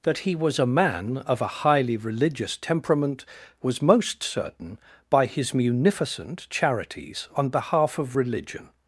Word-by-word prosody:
That 160 - +1
he 190 -3 -1
was 160 -3 0
a 135 - +4
man 120 -2 +1
of 130 -2 -2
a - - -4
highly 140 -6 +4
religious 115 +7 -2
temperament 145 -4 0 0.4
was 130 +2 -2
most 205 +7 +4
certain - - -6 0.3
by 135 -2 +6
his 135 -2 -3
munificent 130 +7 0
charities - - -2
on 140 -1 +1
behalf 155 +4 +1
of 135 -3 -4
religion. 125 -4 -3
135 Hz, 140 wpm, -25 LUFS, 125-155 Hz, 0.4 s, by